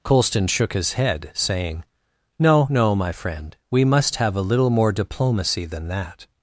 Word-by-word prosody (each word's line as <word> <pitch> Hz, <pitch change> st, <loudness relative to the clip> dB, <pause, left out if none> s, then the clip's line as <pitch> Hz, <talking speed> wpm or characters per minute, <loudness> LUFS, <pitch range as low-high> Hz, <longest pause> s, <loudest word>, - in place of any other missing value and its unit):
Colston 115 Hz, -7 st, +2 dB
shook 115 Hz, +5 st, 0 dB
his 95 Hz, -2 st, -1 dB
head, 125 Hz, -, -2 dB
saying 85 Hz, -4 st, -2 dB, 0.6 s
"No, 155 Hz, -3 st, +5 dB
no, 115 Hz, -7 st, +2 dB
my 90 Hz, -3 st, -2 dB
friend, 80 Hz, -2 st, -9 dB
we 130 Hz, +1 st, +3 dB
must 140 Hz, +1 st, +3 dB
have 110 Hz, -5 st, -1 dB
a -, -, -1 dB
little 120 Hz, +6 st, +1 dB
more 110 Hz, -2 st, +3 dB
diplomacy 95 Hz, -2 st, -2 dB
than 80 Hz, 0 st, -10 dB
that. 95 Hz, -1 st, -8 dB
105 Hz, 170 wpm, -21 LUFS, 90-125 Hz, 0.6 s, No